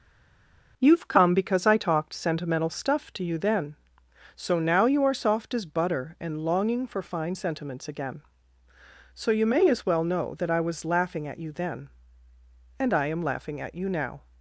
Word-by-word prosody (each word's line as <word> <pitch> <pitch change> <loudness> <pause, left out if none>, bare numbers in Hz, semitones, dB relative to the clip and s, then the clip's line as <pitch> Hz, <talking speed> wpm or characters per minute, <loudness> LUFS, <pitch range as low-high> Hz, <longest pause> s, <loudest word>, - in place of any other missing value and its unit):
You've 320 +6 +6
come 180 -2 +6
because 190 0 +1
I 215 0 +7
talked 160 -7 0
sentimental 165 -1 -1
stuff 280 - -2
to 185 - -5
you 165 -1 -3
then. 180 -7 -1 0.6
So 175 -1 -1
now 170 +7 +4
you 280 +1 +3
are 270 0 +3
soft 220 +1 -1
as 230 -5 -2
butter 165 -1 -3
and 160 -2 -6
longing 220 +9 0
for 200 -5 -5
fine 175 0 -5
sentiments 150 -7 -6
again. 140 - -8 0.9
So - - -6
you 220 0 +3
may 310 +12 +5
as 245 - 0
well 165 -4 +2
know 175 -1 -2
that 175 - -2
I 165 0 +2
was 165 -1 -4
laughing 175 -2 -1
at 140 - -10
you 160 -2 -8
then. 160 - -6 0.9
And - - +1
I 140 -1 +2
am 160 +2 -3
laughing 150 -1 -4
at - - -8
you 190 +3 -5
now. 160 -5 -4
175 Hz, 180 wpm, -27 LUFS, 160-210 Hz, 0.9 s, I